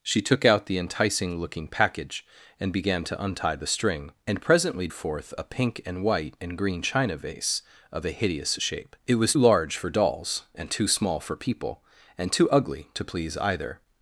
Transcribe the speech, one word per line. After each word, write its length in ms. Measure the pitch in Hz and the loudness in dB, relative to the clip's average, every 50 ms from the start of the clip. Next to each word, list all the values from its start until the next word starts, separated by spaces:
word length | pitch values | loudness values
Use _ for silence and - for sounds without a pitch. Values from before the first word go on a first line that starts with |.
| _ | _
She 180 | - - 110 | 0 -2 0
took 240 | 101 - 139 131 - | 2 2 2 6 8
out 200 | 120 107 101 - | 6 6 6 2
the 120 | - 98 | -2 -4
enticing 600 | 90 90 87 - - 107 104 - - 101 90 87 85 | -4 -4 -6 0 0 0 2 2 -2 -4 -4 -4 -4
looking 280 | 82 78 - 85 78 | -6 -6 -6 -10 -10
package 580 | - - - 110 95 - - 76 71 - - _ _ - - - - _ _ | -8 2 2 2 2 2 -8 -10 -10 -12 -14 _ _ -20 -20 -20 -20 _ _
and 140 | 95 98 85 | -4 -2 -2
began 300 | 98 - 101 92 87 82 | 0 0 0 0 0 -2
to 180 | - - - 101 | -4 -6 -4 -4
untie 320 | 98 92 - - 82 78 | -6 -4 -2 -2 -2 -2
the 120 | 69 76 | -2 -4
string, 440 | - - - - 107 85 73 71 - _ _ _ | -4 -4 0 0 -2 -2 -2 -8 -14 _ _ _
and 160 | - 104 - | -4 -4 -2
presently 460 | - - 170 170 170 175 - 92 92 82 | 4 4 4 4 4 0 -2 -4 -6 -6
forth 440 | - - - 82 76 73 - - - | -6 -6 -6 -4 -4 -4 -8 -10 -10
a 60 | - 92 | -10 -10
pink 380 | _ - - 127 120 - - - | _ -2 0 0 0 -2 -4 -8
and 180 | 92 90 90 95 | -8 -6 -2 0
white 320 | 110 104 85 78 71 - _ | 2 2 0 -2 -6 -10 _
and 180 | - 82 87 | -10 -8 -4
green 240 | 85 98 98 90 85 | -2 -2 -2 -2 -2
china 360 | 85 - - 131 135 107 82 | -4 -2 0 0 0 0 -2
vase 440 | 80 73 71 - - - - - - _ _ - - _ _ | -4 -8 -10 -8 -6 -4 -4 -4 -4 _ _ -20 -20 _ _
of 140 | - 82 87 | -8 -4 -4
a 60 | 85 | -4
hideous 420 | 78 - 117 98 85 71 - - - - | -2 0 0 0 0 -2 -2 -4 -4 -2
shape. 360 | - - - - - - - _ _ | -4 -4 -4 -6 -10 -14 -20 _ _
It 80 | - 123 | 0 2
was 180 | 113 113 110 - | 4 4 4 4
large 400 | 151 123 117 107 90 80 76 - | 6 8 8 8 6 4 0 -6
for 120 | - - 87 | -4 -4 0
dolls, 540 | - 107 101 73 64 82 - - - - - _ _ | 2 4 4 4 2 -2 -6 -6 -6 -6 -8 _ _
and 160 | - 85 90 | -10 -6 -6
too 180 | - - 110 | -2 0 2
small 320 | 92 - - 107 95 80 76 | 2 2 2 2 0 -2 -4
for 180 | - - - | -4 -6 -8
people, 440 | - - 127 117 - 71 60 57 _ _ _ _ _ - - _ | -4 -4 -4 -4 -2 -4 -6 -6 _ _ _ _ _ -20 -18 _
and 140 | - 92 90 | -6 -4 -2
too 180 | - - 175 - | 4 4 4 6
ugly 380 | 139 143 120 - 69 71 69 _ _ | 6 4 4 2 -6 -8 -10 _ _
to 100 | - - | -8 -8
please 340 | - - 90 80 78 73 | -4 -4 -4 -4 -4 -4
either. 420 | - - 101 92 80 71 60 - - _ _ _ _ | -2 0 0 0 -2 -4 -8 -8 -12 _ _ _ _